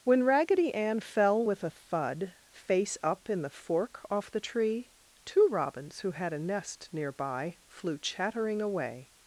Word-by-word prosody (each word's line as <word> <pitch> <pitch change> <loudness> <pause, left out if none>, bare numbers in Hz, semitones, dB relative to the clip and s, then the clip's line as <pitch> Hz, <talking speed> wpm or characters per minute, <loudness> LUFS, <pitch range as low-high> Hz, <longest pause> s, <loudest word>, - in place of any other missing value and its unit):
When 255 0 +7
Raggedy 315 +5 +5
Ann 215 +1 +1
fell 210 +1 +4
with 200 -5 0
a - - -1
thud, 170 +3 -4 0.2
face 195 +1 0
up 185 +8 -1
in 185 -5 0
the 140 - -5
fork 175 - -3
off 205 0 -1
the 220 - -2
tree, 225 +2 -1 0.3
two 425 -3 +7
robins 145 - -3
who 190 -2 -1
had 170 -1 -4
a - - -3
nest 195 +6 -5
near 150 -4 -4
by 140 +5 -5
flew 165 -7 -6
chattering 215 +6 -1
away. 165 - -3
200 Hz, 170 wpm, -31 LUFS, 165-220 Hz, 0.3 s, When